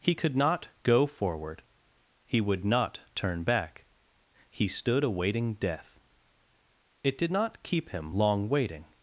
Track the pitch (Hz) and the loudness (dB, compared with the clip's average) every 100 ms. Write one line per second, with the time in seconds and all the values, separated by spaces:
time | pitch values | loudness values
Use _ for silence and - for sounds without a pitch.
0 | - 170 156 131 143 170 - _ 120 120 | 0 0 0 2 2 0 -6 _ 4 4
1 | 143 - 95 80 78 80 _ _ _ _ | 4 0 -4 -4 -8 -10 _ _ _ _
2 | _ _ _ 117 101 95 101 120 98 - | _ _ _ -2 0 0 2 0 0 -6
3 | - - 98 87 82 120 80 - _ _ | -14 -4 -4 -2 0 0 -2 -14 _ _
4 | _ _ _ _ _ - 104 - - 127 | _ _ _ _ _ -4 -2 0 0 0
5 | 139 90 92 113 117 104 92 80 - - | 0 0 0 0 -2 -2 -4 -4 -12 -20
6 | _ _ _ _ _ _ _ _ _ _ | _ _ _ _ _ _ _ _ _ _
7 | 135 131 170 190 220 - - 170 - 87 | -4 -2 -2 0 -2 -6 -4 -4 -2 -8
8 | 78 95 104 101 104 143 113 80 80 _ | -4 2 2 2 0 0 -2 -6 -16 _